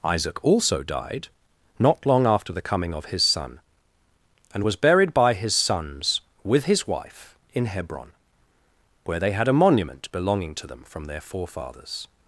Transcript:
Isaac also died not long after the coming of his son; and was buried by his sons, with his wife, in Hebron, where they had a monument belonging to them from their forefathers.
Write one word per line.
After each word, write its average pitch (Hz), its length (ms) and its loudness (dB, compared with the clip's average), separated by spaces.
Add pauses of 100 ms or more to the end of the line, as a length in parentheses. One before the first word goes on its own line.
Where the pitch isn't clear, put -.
Isaac 80 400 -2
also 147 400 2
died 71 460 -8 (500)
not 135 260 4
long 127 220 4
after 104 260 2
the 85 80 -6
coming 87 320 -2
of 76 120 -8
his 92 180 -4
son; 65 360 -2 (960)
and 98 100 -2
was 104 140 2
buried 180 380 4
by 123 200 4
his 101 220 -4
sons, 73 680 -2 (220)
with 127 220 2
his 196 220 0
wife, - 460 -8 (200)
in 123 140 -2
Hebron, 85 440 -8 (960)
where 85 160 -4
they 101 100 0
had 107 160 0
a 135 60 2
monument 120 580 2
belonging 90 440 -2
to - 120 -12
them 65 180 -16
from - 200 -14
their 73 160 -10
forefathers. - 880 -12 (180)